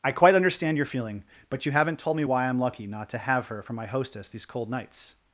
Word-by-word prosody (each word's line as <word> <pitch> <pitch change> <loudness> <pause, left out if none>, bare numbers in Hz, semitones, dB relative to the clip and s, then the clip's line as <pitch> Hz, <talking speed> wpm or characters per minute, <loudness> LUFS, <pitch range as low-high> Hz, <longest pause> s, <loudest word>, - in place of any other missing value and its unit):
"I 130 - +3
quite 175 +6 +8
understand 180 -4 +3
your 145 - +2
feeling; 110 -7 -6 0.3
but 130 +1 -5
you 145 - 0
haven't 155 +2 +3
told 160 -1 -1
me 155 - 0
why 130 -3 +2
I'm 130 0 0
lucky 125 -4 -3
not 105 +1 -10
to 120 - -5
have 130 0 0
her 110 -3 -9
for 120 - -12
my 115 -1 -7
hostess 130 -7 -5
these 110 +1 -12
cold 115 -2 -7
nights." 125 -3 -8
130 Hz, 260 wpm, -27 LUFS, 115-145 Hz, 0.3 s, quite